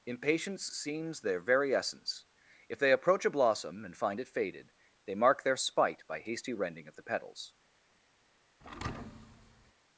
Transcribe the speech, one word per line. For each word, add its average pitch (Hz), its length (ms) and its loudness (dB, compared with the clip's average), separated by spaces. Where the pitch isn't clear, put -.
Impatience 156 560 -4
seems 156 580 -8
their 95 180 -2
very 127 360 2
essence. - 500 -4
If - 100 -8
they 139 120 6
approach 180 320 4
a 220 60 2
blossom 110 560 2
and 87 100 -12
find 104 240 -2
it 127 80 -8
faded, 85 440 -4
they 98 100 -4
mark 123 280 6
their 135 140 2
spite - 500 0
by 78 140 -8
hasty 117 320 -6
rending 85 340 -6
of 76 100 -20
the 95 60 -20
petals. - 520 -6